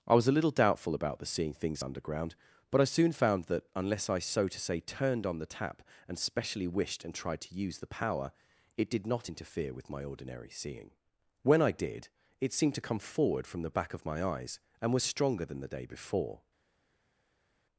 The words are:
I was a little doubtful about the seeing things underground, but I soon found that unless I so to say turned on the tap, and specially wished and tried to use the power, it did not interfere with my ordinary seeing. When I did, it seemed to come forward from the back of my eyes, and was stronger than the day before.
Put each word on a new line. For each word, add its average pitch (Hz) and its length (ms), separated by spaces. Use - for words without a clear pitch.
I 117 80
was 117 120
a 131 40
little 156 200
doubtful 101 440
about 71 240
the - 80
seeing 80 260
things 76 300
underground, 76 540
but 135 80
I 139 60
soon 165 260
found 104 340
that 87 200
unless 98 340
I 95 100
so 101 280
to - 120
say 87 200
turned 123 460
on 85 140
the 80 60
tap, - 380
and 90 100
specially - 500
wished 87 360
and 82 100
tried 82 280
to - 140
use 92 240
the - 80
power, 78 440
it 113 120
did 104 160
not 117 240
interfere 78 460
with 64 160
my 71 160
ordinary 64 460
seeing. 57 400
When 156 220
I 120 80
did, 64 380
it 135 120
seemed 147 220
to - 60
come 110 180
forward 85 480
from 85 160
the 80 80
back - 240
of 82 100
my 78 180
eyes, 67 360
and 117 100
was 127 100
stronger 123 440
than 67 160
the 67 160
day 62 80
before. - 600